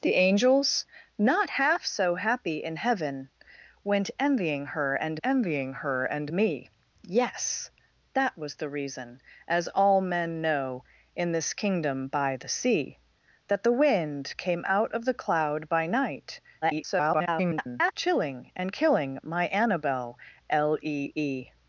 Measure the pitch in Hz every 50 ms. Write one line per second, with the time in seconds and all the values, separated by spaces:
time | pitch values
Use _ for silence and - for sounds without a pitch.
0 | - 190 - 180 185 185 196 202 240 254 269 277 277 - - - - _ - -
1 | - _ _ - 208 233 311 403 392 - - - 269 294 330 359 - - - -
2 | 190 175 175 180 185 214 240 - _ 185 156 147 - 165 160 156 - 240 240 185
3 | 160 143 139 135 135 - _ _ - - - - - - - _ _ 202 202 202
4 | 196 - - - 269 285 285 226 185 156 147 139 143 139 - 165 143 135 139 -
5 | 143 160 160 156 - 254 269 262 226 175 151 143 135 131 135 - - 143 131 127
6 | 131 - 139 147 151 143 165 180 220 208 151 - - - _ _ _ _ _ _
7 | - 170 175 233 247 214 - - - - - - - - _ _ _ _ _ _
8 | _ _ _ 269 269 247 _ - 156 147 - - 160 143 143 143 139 139 135 131
9 | 123 120 120 135 _ - - - - - 170 175 170 - - 190 196 202 196 190
10 | 190 180 175 175 170 165 165 160 160 160 151 143 135 131 127 127 - _ _ _
11 | _ _ _ - 175 175 165 165 151 - - - - 202 190 175 151 147 135 135
12 | 131 135 - 143 139 135 135 127 - 131 - - - 254 226 165 135 - - _
13 | _ _ _ _ _ _ _ _ _ - 202 202 - 240 240 240 294 294 240 180
14 | 160 151 143 143 139 - - - - 185 175 175 - - 190 202 220 - - 233
15 | 233 254 247 - - - 180 160 156 151 147 156 156 - 170 165 160 165 202 254
16 | 277 196 143 - _ - - - _ - - _ 160 165 147 156 - - - 180
17 | 151 156 170 156 170 - 170 160 185 175 160 156 - 127 123 - 339 381 _ -
18 | - 359 359 247 170 143 131 123 - - _ - 185 190 - - 311 320 262 175
19 | 139 135 135 - - - 160 175 175 - - 202 233 240 190 165 - 143 131 127
20 | 123 120 123 - - - - _ _ - 151 151 151 151 156 147 - 156 147 143
21 | 143 139 - 156 151 139 135 127 123 - _ _ _